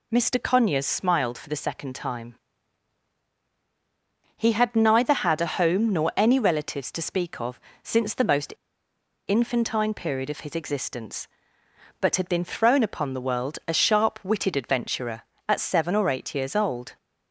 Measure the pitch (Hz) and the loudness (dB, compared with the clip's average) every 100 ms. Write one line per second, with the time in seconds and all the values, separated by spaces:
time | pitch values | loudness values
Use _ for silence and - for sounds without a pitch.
0 | _ 233 - 240 - 254 220 139 139 - | _ 0 2 -2 2 4 4 2 0 -2
1 | 185 170 123 127 139 147 - - 139 123 | 2 2 2 -4 -6 -4 -4 -4 -8 -6
2 | 139 120 117 113 _ _ _ _ _ _ | -6 -6 -8 -16 _ _ _ _ _ _
3 | _ _ _ _ _ _ _ _ _ _ | _ _ _ _ _ _ _ _ _ _
4 | _ _ _ _ 226 214 240 220 220 220 | _ _ _ _ 0 2 2 4 4 4
5 | 247 285 185 156 170 - 165 185 226 175 | 4 2 2 0 0 2 2 2 2 2
6 | 156 - 220 262 208 156 - 143 - - | 0 2 4 4 2 0 -4 -8 -6 -8
7 | - 190 175 - 120 123 - - - 226 | -4 -4 -4 -4 -8 -8 -20 -20 -2 0
8 | 226 - 214 147 - - _ _ _ _ | 0 -2 2 2 -2 -14 _ _ _ _
9 | _ _ - 208 240 240 233 220 214 208 | _ _ 0 0 2 0 0 0 -2 -2
10 | 165 135 135 147 147 170 151 143 - 123 | -4 -2 -4 -6 -6 -6 -4 -4 -4 -8
11 | 113 - - _ _ _ _ _ - _ | -8 -12 -14 _ _ _ _ _ -20 _
12 | 185 - 180 175 175 - 226 277 233 - | 0 0 0 -2 -2 2 4 4 2 -2
13 | 139 131 127 123 131 - - 165 - 208 | -4 -2 -2 -2 -2 -6 -4 -2 2 2
14 | 220 - 185 - 196 143 120 127 117 - | 2 -2 -4 -2 0 -2 -2 -2 -2 -6
15 | 123 113 _ _ - 208 - 175 156 202 | -6 -6 _ _ -2 -2 2 0 2 2
16 | 185 131 - 139 135 208 196 123 123 - | 2 -2 -4 -4 -2 0 0 -2 -8 -18
17 | _ _ _ | _ _ _